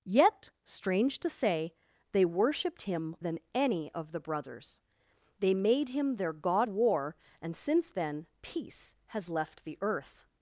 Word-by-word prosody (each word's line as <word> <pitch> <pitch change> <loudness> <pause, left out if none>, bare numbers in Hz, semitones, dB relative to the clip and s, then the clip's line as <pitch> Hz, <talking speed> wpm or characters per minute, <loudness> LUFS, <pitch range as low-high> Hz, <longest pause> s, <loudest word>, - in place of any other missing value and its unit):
Yet, 300 - +6
strange 210 +8 +1
to 345 - 0
say, 170 - +1 0.4
they 195 -2 +6
worshipped 280 - +1
him 165 -4 -3
than 165 -1 -4
any 230 - +1
of 160 -2 -7
the 170 - -4
brothers. 155 -3 -3 0.6
They 190 -1 +5
made 235 +9 +4
him 275 0 0
their 180 -6 -1
god 180 +9 +2
war; 195 -9 +2 0.3
and 165 0 -6
since 330 +3 +2
then 155 -3 -4
peace 335 - -5
has 205 -6 -3
left 160 -1 -4
the 155 - -9
earth. 210 +2 -3
190 Hz, 150 wpm, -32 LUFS, 165-250 Hz, 0.6 s, Yet